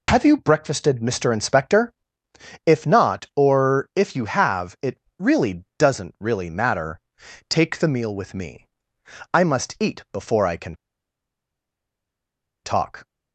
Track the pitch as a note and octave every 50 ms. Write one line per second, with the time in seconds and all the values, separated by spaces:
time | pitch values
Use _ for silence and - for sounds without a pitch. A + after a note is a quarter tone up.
0 | _ - G#3+ B3 - D4 D4+ C4+ _ - D3+ D3+ - - D3 - - D3 C3+ A#2+
1 | A2 A#2+ A#2 - - B2+ A#2 G#2+ - - - A#2+ - _ - G#3 A#3+ A#3 _ _
2 | _ _ _ _ _ _ _ _ - - - - _ E3 D#3 D3 - D3 F#3+ A#3+
3 | E3+ A2 F#2+ F#2 - _ _ C#3+ C#3+ C#3 C3+ C3+ C3+ C3+ C3+ C3+ - _ _ F#3
4 | G3+ - - C3+ A2+ G2+ - G3+ F#3+ B2+ G2 F#2 F2+ F2+ - _ - C3 - _
5 | _ _ _ _ F3+ B3+ D#4+ C#4 D#3 G#2 F2+ E2+ - _ _ _ D3+ C#3 B2+ -
6 | F#2+ E2+ _ _ F#2+ A2 A#2 F#2+ F2+ E2+ D#2+ F#2 - - - F2+ D#2+ D#2+ D#2+ -
7 | _ _ _ _ - - - - _ _ - D#3+ E3 D#3+ - - - D#3+ C3+ A#2+
8 | A#2 A2 G#2 G2 F#2+ - - F#2+ F2+ D2 A#1+ - _ _ _ _ _ _ _ _
9 | _ - - - - _ - D#3+ F#3 E3 C#3 A#2+ - - - _ A3 F#3 - -
10 | - _ - G2 - - A#2+ G#2+ G2 F2 E2+ E2+ - F2+ D#2+ _ _ _ _ _
11 | _ _ _ _ _ _ _ _ _ _ _ _ _ _ _ _ _ _ _ _
12 | _ _ _ _ _ _ _ _ _ _ _ _ _ - - G2 D2+ - - -
13 | - _ _ _ _ _